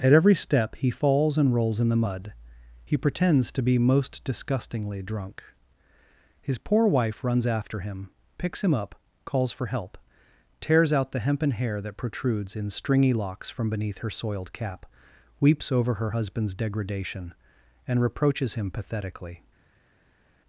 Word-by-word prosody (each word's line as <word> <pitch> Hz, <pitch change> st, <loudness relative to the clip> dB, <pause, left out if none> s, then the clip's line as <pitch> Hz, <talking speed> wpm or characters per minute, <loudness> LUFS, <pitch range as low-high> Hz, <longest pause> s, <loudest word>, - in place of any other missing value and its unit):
At 130 Hz, +2 st, +7 dB
every 165 Hz, +7 st, +9 dB
step, 135 Hz, -, +1 dB
he 130 Hz, -, +1 dB
falls 145 Hz, +4 st, +2 dB
and 140 Hz, -4 st, +4 dB
rolls 115 Hz, -2 st, +1 dB
in 120 Hz, -1 st, +3 dB
the 115 Hz, 0 st, +3 dB
mud; 100 Hz, -1 st, -4 dB, 0.5 s
he -, -, +1 dB
pretends 145 Hz, -1 st, +2 dB
to 130 Hz, -, -2 dB
be 125 Hz, 0 st, +3 dB
most 130 Hz, +2 st, +2 dB
disgustingly 115 Hz, -5 st, -3 dB
drunk. 100 Hz, 0 st, -8 dB, 1.0 s
His 135 Hz, -3 st, -3 dB
poor 215 Hz, -, +3 dB
wife 120 Hz, -, +1 dB
runs 125 Hz, -1 st, +1 dB
after 110 Hz, -2 st, -2 dB
him, 95 Hz, 0 st, -8 dB, 0.3 s
picks 180 Hz, +3 st, -2 dB
him 175 Hz, -6 st, +4 dB
up, 105 Hz, -7 st, -3 dB, 0.3 s
calls 130 Hz, -3 st, 0 dB
for 125 Hz, -, -5 dB
help, 110 Hz, -5 st, -6 dB, 0.6 s
tears 160 Hz, -1 st, +5 dB
out 135 Hz, -2 st, +1 dB
the -, -, -2 dB
hempen 145 Hz, +4 st, +1 dB
hair 110 Hz, -4 st, -3 dB
that 105 Hz, 0 st, -9 dB
protrudes 110 Hz, -4 st, -3 dB
in 105 Hz, -1 st, -4 dB
stringy 135 Hz, +5 st, +3 dB
locks 100 Hz, -5 st, -4 dB
from 115 Hz, -2 st, -3 dB
beneath 105 Hz, -2 st, -4 dB
her 115 Hz, -, -5 dB
soiled 100 Hz, -5 st, -5 dB
cap, 105 Hz, -5 st, -8 dB, 0.6 s
weeps 145 Hz, +2 st, +4 dB
over 125 Hz, -2 st, +2 dB
her 110 Hz, 0 st, -3 dB
husband's 110 Hz, -2 st, -2 dB
degradation, 100 Hz, -3 st, -5 dB, 0.5 s
and 125 Hz, -1 st, +2 dB
reproaches 135 Hz, -1 st, +1 dB
him 100 Hz, -5 st, -4 dB
pathetically. 95 Hz, -5 st, -8 dB
115 Hz, 155 wpm, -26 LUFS, 105-135 Hz, 1.0 s, every